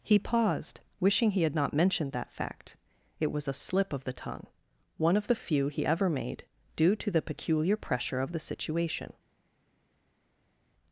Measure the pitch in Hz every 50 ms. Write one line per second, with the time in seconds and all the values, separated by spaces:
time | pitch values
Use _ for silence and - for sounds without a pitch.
0 | _ - 214 202 202 - - 233 233 202 160 - 151 - - - _ _ _ _
1 | 175 196 - - 233 220 185 190 165 156 143 160 143 - - 147 175 185 - -
2 | 156 135 131 123 - - - - - - - _ - - - _ _ _ _ _
3 | _ _ _ _ 147 147 151 147 143 139 135 - - - - 190 190 - - 135
4 | - - - - - 120 - - - - _ _ _ _ _ _ _ _ _ -
5 | 156 165 180 208 208 - 240 - - - 156 139 135 147 - - - - 156 180
6 | 202 180 156 131 117 123 131 - - _ _ _ _ _ _ - 156 175 214 -
7 | - 202 165 160 - - 147 - - - 160 156 156 180 208 214 - - 135 120
8 | - - 131 127 135 156 170 - - - - - - - 156 170 170 160 - -
9 | - - - _ _ _ _ _ _ _ _ _ _ _ _ _ _ _ _ _
10 | _ _ _ _ _ _ _ _ _ _ _ _ _ _ _ _ _ _